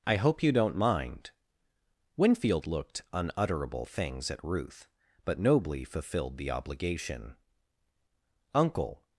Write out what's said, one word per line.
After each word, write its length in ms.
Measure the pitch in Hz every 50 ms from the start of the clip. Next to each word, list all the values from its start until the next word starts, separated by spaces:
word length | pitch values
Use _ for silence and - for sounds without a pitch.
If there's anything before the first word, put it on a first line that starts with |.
| _
I 100 | 110 110
hope 260 | 98 104 151 160 -
you 100 | - 151
don't 240 | 127 120 110 104 65
mind?" 540 | 92 104 120 104 76 65 60 - 60 _ - _ _ _ _ _ _ _ _ _ _ _ _ _ _ _ _ _
Winfield 480 | - 185 233 240 - - 113 90 78 -
looked 380 | 80 82 76 - _ _ - - _ -
unutterable 720 | 90 87 85 - 101 104 92 87 76 69 60 62 62 60
things 460 | - - - 92 73 64 65 71 -
at 120 | - - -
Ruth, 440 | 78 92 82 64 - - - - _ _ _ _ _ _ _ _
but 140 | - 80
nobly 460 | - 95 127 151 135 87 76 73 67 64
fulfilled 540 | - - 80 76 - - 87 67 65 65
the 120 | 65 69 69
obligation. 880 | 64 62 65 - 71 67 - 87 87 80 - - 76 58 55 55 - _ _ _ _ _ _ _ _ _ _ _ _ _ _ _ _ _ _ _ _ _ _ _ -
Uncle 500 | 139 160 160 - - 71 50 50 _ _ _ _